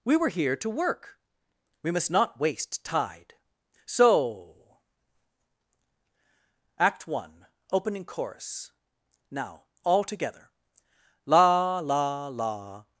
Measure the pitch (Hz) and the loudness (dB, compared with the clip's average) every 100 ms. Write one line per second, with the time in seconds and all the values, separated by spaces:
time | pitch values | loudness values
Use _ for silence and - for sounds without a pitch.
0 | 233 320 320 175 139 135 220 226 349 - | 2 0 0 0 -2 -2 -4 -2 -4 -4
1 | - - _ _ _ _ _ _ 156 175 | -12 -20 _ _ _ _ _ _ -4 -2
2 | - 180 226 120 151 117 - - - 160 | 0 0 0 0 -2 -2 -10 -10 -4 -4
3 | 123 85 - _ _ _ _ _ - - | -4 -10 -20 _ _ _ _ _ -10 6
4 | 240 180 123 101 85 - _ _ _ _ | 6 6 2 -6 -16 -20 _ _ _ _
5 | _ _ _ _ _ _ _ _ _ _ | _ _ _ _ _ _ _ _ _ _
6 | _ _ _ _ _ _ _ - 185 - | _ _ _ _ _ _ _ 0 0 0
7 | - 139 82 80 - _ _ 190 208 202 | -6 -6 -6 -20 -20 _ _ -2 -2 -8
8 | 180 - 117 - - - - _ _ _ | -8 -6 -6 -8 -14 -14 -14 _ _ _
9 | _ _ _ 139 113 82 _ _ 180 190 | _ _ _ -8 -8 -12 _ _ 2 2
10 | 196 208 120 95 - _ _ _ _ _ | 0 -6 -8 -8 -20 _ _ _ _ _
11 | _ _ - 160 180 180 185 185 147 143 | _ _ 2 6 6 4 0 -2 0 0
12 | 143 143 143 120 113 104 98 98 107 _ | 0 -4 -8 -4 -4 -6 -12 -18 -20 _